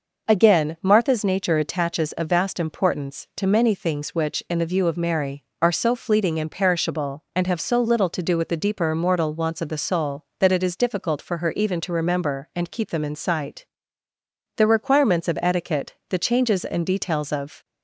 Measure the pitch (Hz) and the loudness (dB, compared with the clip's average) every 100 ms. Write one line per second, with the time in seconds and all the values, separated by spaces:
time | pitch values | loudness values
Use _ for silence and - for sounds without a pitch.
0 | _ _ - 202 220 175 151 165 190 214 | _ _ 0 6 6 6 2 -2 4 4
1 | 240 240 196 190 - 156 156 185 170 - | 4 0 0 -2 0 0 0 -2 -2 -2
2 | 156 - 156 175 190 - 160 - 185 151 | -4 -2 0 0 0 -2 -4 0 0 0
3 | 139 - - - 190 214 240 202 170 147 | -6 -10 -16 -4 2 4 2 0 -2 -4
4 | 147 170 151 - - 170 165 185 175 160 | -4 -2 -2 -4 -4 -2 0 0 0 0
5 | 170 160 139 139 _ _ 170 - 233 247 | -2 0 -2 -6 _ _ 0 2 0 -2
6 | - 214 190 160 156 - 190 175 - 151 | 0 0 2 -2 -4 0 0 0 -2 -4
7 | 143 139 _ - 180 170 - 247 233 233 | -4 -6 _ -4 -2 -2 0 0 2 2
8 | 185 - 170 165 165 160 208 - 160 160 | 0 -2 -2 0 0 -2 -2 0 -2 0
9 | 175 175 156 156 165 160 156 151 - 175 | 0 0 -2 -2 -4 -4 -6 -6 -2 -2
10 | 147 143 _ _ 190 185 180 - - - | -2 -6 _ _ 2 2 0 0 -2 0
11 | - 147 - 170 165 - 208 170 175 170 | -4 -4 -4 -4 -2 0 -2 -2 -2 -2
12 | 165 180 160 139 139 175 175 - 208 160 | 0 0 -2 -4 -6 -6 -6 -4 -4 -2
13 | 147 151 - 165 143 - _ _ _ _ | -4 -4 -4 -4 -4 -12 _ _ _ _
14 | _ _ _ _ _ - 214 220 - 285 | _ _ _ _ _ 0 2 2 4 2
15 | 254 170 - 165 175 175 - 147 - _ | 4 2 0 -2 0 -2 -2 -4 -4 _
16 | _ 180 - 247 240 190 - 170 170 190 | _ -4 0 2 2 0 0 -2 0 -2
17 | - 151 147 147 143 - _ _ | -2 -2 -2 -4 -6 -12 _ _